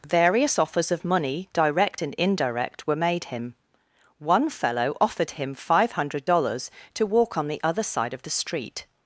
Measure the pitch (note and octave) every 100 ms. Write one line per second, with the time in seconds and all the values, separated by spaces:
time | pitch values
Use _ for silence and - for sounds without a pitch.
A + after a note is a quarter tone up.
0 | - F3 E3+ A3 C#4+ - D#3+ F3 E3 E3+
1 | F3 F#3 C#3 D3+ F#3+ - D#3 D3+ G3+ -
2 | D3 - F#3 F#3+ C3 A#2 - - - D3+
3 | E3+ F3 - A#2+ A#2+ - _ _ _ _
4 | _ _ D3 F#3+ D4+ - B2+ A#2+ B2 -
5 | - - E3 - C#3 C#3 - E3 A#3 -
6 | C#3+ D3 D#3 F3 B2 A#2+ - - - -
7 | G#3+ A3+ A3+ E3+ D3 D3 D#3+ F3 G#3+ C#3+
8 | A#2+ B2+ - - - D#3 A#2 - - _